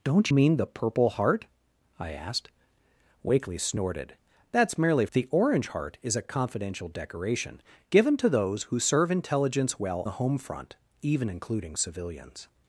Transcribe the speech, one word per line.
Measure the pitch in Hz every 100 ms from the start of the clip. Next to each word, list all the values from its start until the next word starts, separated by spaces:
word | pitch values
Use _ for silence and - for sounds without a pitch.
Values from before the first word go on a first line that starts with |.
"Don't | - 170 214
mean | 139 143 156
the | -
Purple | - 113 131 117
Heart?" | - 107 220 - _ _ _ _ -
I | 85
asked. | 71 82 127 - _ _ _ _ _ _ _
Wakely | - 120 101 87
snorted. | - 110 92 78 65 - _ _ _
"That's | 240 233 -
merely. | 165 147 104
The | 131 120
Orange | 160 262 190 -
Heart | 82 73 -
is | 123 107
a |
confidential | - 139 127 104 101 90 87
decoration | 85 76 87 95 120 - - _ - _
given | 196 247 294
to | 240
those | 123 95 104
who | - 123
serve | - 143 170
intelligence | 185 - 143 139 139 131 -
well | 98 87
the | 98
home | - 127 139
front, | - 69 65 - _ _
even | 147 147 113
including | 87 - 113 87 76
civilians. | - 85 87 76 64 - - _